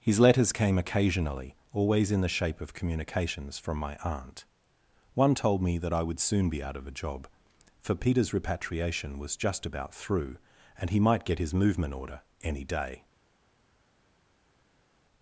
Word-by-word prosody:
His 110 -3 +3
letters 125 -1 +9
came 100 -5 +3
occasionally, 85 - 0 0.2
always 105 0 +3
in 100 -2 +3
the 90 -1 0
shape 80 -2 -1
of - - -10
communications 80 -3 -4
from 80 0 -5
my 75 0 -6
aunt. 75 -7 -7 0.7
One 135 +2 +6
told 100 -6 +2
me 85 -2 +1
that 85 0 -3
I 85 - +2
would 80 0 -4
soon 100 -4 +3
be 75 -3 -5
out 70 +1 -8
of 65 -1 -11
a - - -10
job, 70 0 -8 0.5
for - - -1
Peter's 125 -3 +2
repatriation 80 -4 -3
was 70 - -4
just - - -1
about - - -7
through, 65 -3 -3 0.4
and 90 - -5
he 105 +2 +3
might 115 +2 +4
get 85 - 0
his 85 -1 -3
movement 90 -6 +2
order 65 -1 -11 0.2
any 75 -4 -4
day. - - -5
85 Hz, 160 wpm, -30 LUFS, 75-100 Hz, 0.7 s, letters